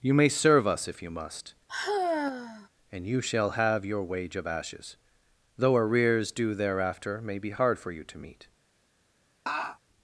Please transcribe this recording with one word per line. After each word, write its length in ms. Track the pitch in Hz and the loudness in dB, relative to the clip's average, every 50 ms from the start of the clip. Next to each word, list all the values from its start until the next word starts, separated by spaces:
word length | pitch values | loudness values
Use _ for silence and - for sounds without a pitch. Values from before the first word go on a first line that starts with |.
| - | 2
You 120 | 127 139 | 4 6
may 140 | 147 147 143 | 6 6 4
serve 360 | - - - 156 151 143 104 | 4 4 6 8 8 8 6
us 220 | 101 87 - - | 4 0 0 -4
if 160 | 90 85 - 92 | -10 -10 -10 -12
you 80 | 85 | -10
must, 420 | 82 82 80 - - - - - _ _ _ _ - - - 381 415 392 370 349 330 302 294 277 262 247 240 233 220 214 202 _ _ _ _ _ | -10 -10 -10 -10 -12 -14 -16 -18 _ _ _ _ -8 -6 -4 -2 -2 0 0 0 0 0 -2 -2 -4 -6 -12 -14 -16 -18 -20 _ _ _ _ _
and 160 | - 92 87 | -12 -8 -4
you 140 | 101 123 127 | -2 -2 -2
shall 300 | 117 - - 113 104 101 | -2 0 0 2 2 2
have 340 | - 117 113 110 110 107 98 | 2 2 2 2 2 0 -2
your 180 | 98 104 101 | -4 -4 -4
wage 320 | 95 87 92 92 92 85 - | -4 -4 -4 -6 -6 -6 -8
of 120 | 98 82 | -8 -6
ashes, 500 | 85 82 80 78 - - - - - - _ _ _ _ _ _ _ _ _ _ _ _ - | -4 -6 -6 -6 -8 -14 -14 -16 -18 -20 _ _ _ _ _ _ _ _ _ _ _ _ 0
Though 180 | 123 131 131 | 2 4 4
arrears 560 | 120 113 107 117 120 120 117 117 113 107 - | 4 4 4 4 4 6 6 4 2 0 -2
due 240 | - 120 117 110 107 | -2 -2 -2 -2 0
thereafter 680 | 98 104 101 95 95 95 92 90 - - 101 101 110 | 0 0 0 0 0 0 -2 -2 -4 -8 -8 -8 -6
may 160 | 113 107 98 | -8 -8 -8
be 140 | 101 101 104 | -6 -6 -8
hard 300 | 101 104 127 123 110 - | -2 0 2 2 2 0
for 100 | - 90 | -4 -10
you 140 | 85 80 76 | -10 -10 -12
to 140 | - - 78 | -14 -14 -16
meet. 280 | 78 - - _ - _ _ _ _ _ _ _ _ _ _ _ _ _ _ _ _ _ _ _ _ - - 302 - - - _ _ _ _ _ | -16 -16 -18 _ -20 _ _ _ _ _ _ _ _ _ _ _ _ _ _ _ _ _ _ _ _ -6 -6 -6 -6 -8 -12 _ _ _ _ _